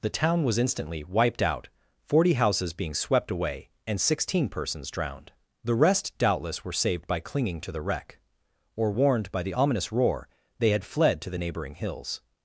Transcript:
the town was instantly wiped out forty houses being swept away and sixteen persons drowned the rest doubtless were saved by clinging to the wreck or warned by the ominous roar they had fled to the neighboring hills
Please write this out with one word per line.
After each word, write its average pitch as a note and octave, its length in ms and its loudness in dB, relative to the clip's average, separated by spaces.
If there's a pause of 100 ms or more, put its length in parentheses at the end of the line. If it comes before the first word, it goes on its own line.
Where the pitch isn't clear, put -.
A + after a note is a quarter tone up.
the - 80 -2
town E3 340 0
was A2+ 140 2
instantly E2 460 -2
wiped G#2+ 400 2
out D#2 260 -2 (380)
forty E3+ 260 6
houses G#2 400 2
being D#2 220 -4
swept - 340 0
away E2 400 -4 (160)
and G#2 160 -2
sixteen D#3 480 0
persons D2 400 -6
drowned C#2+ 420 -6 (320)
the A#2 120 2
rest E3+ 420 2
doubtless E2+ 480 0
were F2+ 80 -6
saved F2+ 320 0
by F2 140 -2
clinging F2+ 420 -4
to - 100 -8
the D#2 120 -4
wreck E2+ 340 -4 (600)
or A2 140 0
warned A#2 400 2
by F#2 100 -2
the F2+ 120 -4
ominous B2+ 380 0
roar G#2+ 360 2 (320)
they A2+ 100 4
had G#2 160 0
fled C3+ 360 2
to F2+ 100 -8
the F2 80 -4
neighboring D#2+ 380 -6
hills - 440 -6 (240)